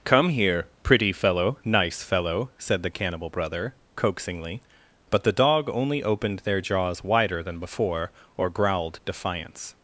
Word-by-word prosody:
"Come 135 +7 +6
here, 95 - +2
pretty 110 -7 +6
fellow, 90 +10 +1
nice 100 -7 +2
fellow," 90 +7 -1
said 90 - -1
the 95 - -1
cannibal 85 -2 -4
brother, - - -4 0.2
coaxingly; 85 -1 -3 0.5
but - - +2
the - - +5
dog 150 +3 +4
only 140 +4 -1
opened 105 -2 -1
their 100 -1 -1
jaws 90 -2 -1
wider 100 -5 +2
than 85 -1 -8
before 85 -1 -3 0.2
or 90 - 0
growled 90 -4 -1
defiance. - - -7
95 Hz, 145 wpm, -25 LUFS, 85-115 Hz, 0.5 s, Come